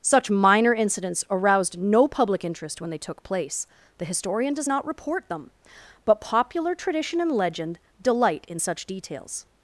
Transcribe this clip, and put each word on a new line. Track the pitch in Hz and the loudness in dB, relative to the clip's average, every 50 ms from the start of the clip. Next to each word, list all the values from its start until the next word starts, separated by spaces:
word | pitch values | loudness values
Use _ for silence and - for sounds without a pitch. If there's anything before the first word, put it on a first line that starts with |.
Such | - - 269 254 - - | 2 4 2 2 4 2
minor | 208 196 196 196 202 214 233 240 233 | 2 4 6 6 6 6 6 4 4
incidents | 220 220 202 - - 180 180 175 - - _ | 2 2 0 0 -2 -4 -6 -4 -6 -4 _
aroused | 202 185 190 202 196 196 185 - - | -2 2 4 4 4 4 2 0 -4
no | 175 185 202 214 233 277 | -2 0 4 6 6 4
public | 285 - - 240 196 196 175 - | 4 4 0 2 2 0 -2 -2
interest | 170 165 - 160 151 - - | -6 -8 -8 -10 -12 -10 -10
when | 165 170 | -8 -10
they | 160 | -8
took | 156 - - - - _ | -8 -10 -10 -12 -12 _
place; | - 190 185 151 143 - - - _ _ _ _ _ _ - | -6 -4 -4 -4 -6 -6 -8 -8 _ _ _ _ _ _ -10
the | 175 | -8
historian | 151 180 - - 190 190 220 254 285 285 | -6 -6 -4 -4 -2 -2 0 0 -2 -2
does | 302 277 | -4 -2
not | 277 269 269 - | -2 -2 -2 -2
report | 294 320 - - 285 330 370 - _ | -6 -10 -8 -6 -4 -4 -4 -4 _
them, | 170 156 135 - _ _ _ - - - - - - _ _ | -10 -10 -10 -16 _ _ _ -20 -20 -20 -20 -20 -20 _ _
but | 220 214 - | 2 2 2
popular | - - - 226 247 - - 339 320 349 359 | 2 0 0 0 0 0 -4 -4 -2 -2 -4
tradition | - - 381 311 311 302 - - 339 | -2 -4 -2 -2 -2 -4 -2 -2 -2
and | 349 330 | 0 0
legend | 285 214 185 170 160 - 160 165 170 - _ _ _ _ | 0 0 0 0 -2 -4 -6 -8 -8 -10 _ _ _ _
delight | - 254 240 240 247 208 156 - - | 0 0 2 4 2 2 2 -2 -10
in | - 175 165 | -12 -8 -6
such | - 185 165 - - | -4 -4 -4 -6 -8
details. | - 190 190 - - 160 117 - - - - - _ _ _ | -10 -12 -12 -10 -10 -12 -12 -10 -12 -14 -14 -14 _ _ _